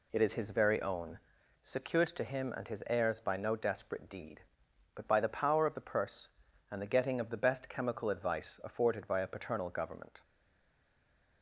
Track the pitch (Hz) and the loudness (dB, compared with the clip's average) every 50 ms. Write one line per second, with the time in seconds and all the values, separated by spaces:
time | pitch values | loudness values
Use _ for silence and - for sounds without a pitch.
0 | _ _ - 107 110 98 - 123 104 101 95 113 107 104 107 - - 98 95 87 | _ _ 2 4 4 4 2 -2 -4 -2 2 4 6 6 4 4 2 -2 -2 -2
1 | 85 80 85 - _ _ _ _ _ _ _ _ _ - - 131 - - - 165 | -4 -8 -10 -14 _ _ _ _ _ _ _ _ _ -6 -6 -6 -4 2 2 2
2 | 170 170 - - 117 98 135 135 131 131 - - 107 - 113 101 - - 120 120 | 2 2 0 -4 -4 -2 -2 -2 -2 -2 -4 -6 -6 -6 -6 -6 -2 0 2 4
3 | 113 113 107 - - 98 95 95 101 110 113 110 - 104 95 - - _ - - | 4 2 2 0 -2 -2 0 0 0 0 0 2 0 -2 -2 -2 -6 _ -8 -8
4 | - - 95 92 78 78 - - - _ _ _ _ _ _ _ _ _ _ - | -8 -10 -10 -10 -10 -12 -14 -18 -20 _ _ _ _ _ _ _ _ _ _ -14
5 | 110 - 110 107 110 110 - - - 143 151 156 156 147 - - - - - 110 | 0 4 4 4 4 2 -2 0 2 4 4 4 4 2 0 -4 -12 -2 0 0
6 | 101 - - - - - _ _ - _ _ - _ _ 107 98 101 104 127 127 | 0 0 -4 -14 -14 -16 _ _ -20 _ _ -20 _ _ -6 -6 -4 2 2 2
7 | 123 135 131 123 113 110 120 104 110 127 131 - - - - - 127 123 117 - | 4 2 -2 -2 -2 -4 -2 2 2 2 2 2 -8 -10 -6 -2 -2 -2 -2 0
8 | - 107 98 90 92 90 85 78 - - - - - - - - 120 117 110 107 | -2 -2 -2 0 0 -2 -2 -2 -4 -8 -12 -12 -12 -12 -2 2 2 2 2 0
9 | - - 95 95 95 - - - - - 120 104 90 87 - 87 82 82 82 50 | -4 -2 0 0 0 -2 -6 -10 -4 -4 -2 -2 -2 -4 -2 -4 -4 -4 -6 -14
10 | 50 50 _ - _ _ _ _ _ _ _ _ _ _ _ _ _ _ _ _ | -14 -18 _ -20 _ _ _ _ _ _ _ _ _ _ _ _ _ _ _ _
11 | _ _ _ _ _ _ _ _ | _ _ _ _ _ _ _ _